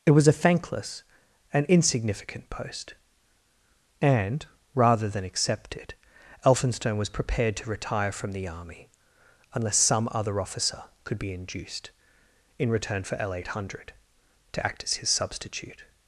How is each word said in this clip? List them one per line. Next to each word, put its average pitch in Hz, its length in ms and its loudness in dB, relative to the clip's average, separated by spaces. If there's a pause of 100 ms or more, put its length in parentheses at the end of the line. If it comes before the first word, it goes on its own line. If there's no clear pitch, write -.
It - 80 6
was 147 160 8
a 151 60 8
thankless - 680 0 (500)
and 147 140 4
insignificant 135 840 2
post; - 440 -10 (1080)
and, 127 440 2 (280)
rather 117 360 4
than 98 160 -6
accept - 500 -4
it, - 180 -14 (520)
Elphinstone 127 520 4
was 104 120 -2
prepared 113 480 -2
to - 120 -8
retire 101 440 -2
from - 180 -6
the 95 160 -6
Army 85 400 -14 (680)
unless 113 220 0
some 113 380 4
other 101 260 -2
officer - 440 -4 (200)
could 107 160 -6
be 98 140 -6
induced, - 580 -12 (680)
in 127 120 0
return 104 340 -2
for - 120 -4
L 98 180 -6
eight 90 140 -8
hundred, - 440 -10 (600)
to - 120 -4
act - 200 -6
as - 100 -2
his - 140 -4
substitute. - 760 -4 (240)